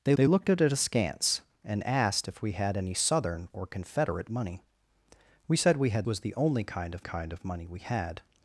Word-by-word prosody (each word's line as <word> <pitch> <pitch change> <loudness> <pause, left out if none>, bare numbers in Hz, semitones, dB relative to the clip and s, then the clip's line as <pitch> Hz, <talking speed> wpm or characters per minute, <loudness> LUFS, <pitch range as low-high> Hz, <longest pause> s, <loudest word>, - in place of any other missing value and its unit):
They 140 0 +6
they 135 0 +6
looked 195 +5 +4
at 185 -3 +4
it 150 -3 +6
askance, 120 - +2 0.2
and 105 -1 -4
asked 120 -7 +2
if 95 - -11
we 110 -1 -2
had 100 +1 -2
any 95 -2 -4
"Southern" 90 - +1
or 95 0 -8
Confederate 95 +9 -3
money. 100 -6 -5 0.9
We 160 - +4
said 170 0 +6
we 135 -2 +2
had 110 0 -1
was 110 -5 -2
the 105 - -6
only 135 -5 +1
kind 90 -4 -7
of 95 - -11
kind 85 -3 -7
of 90 - -13
money 90 -2 -7
we 90 +1 -12
had. - - -5
105 Hz, 215 wpm, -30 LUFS, 90-135 Hz, 0.9 s, They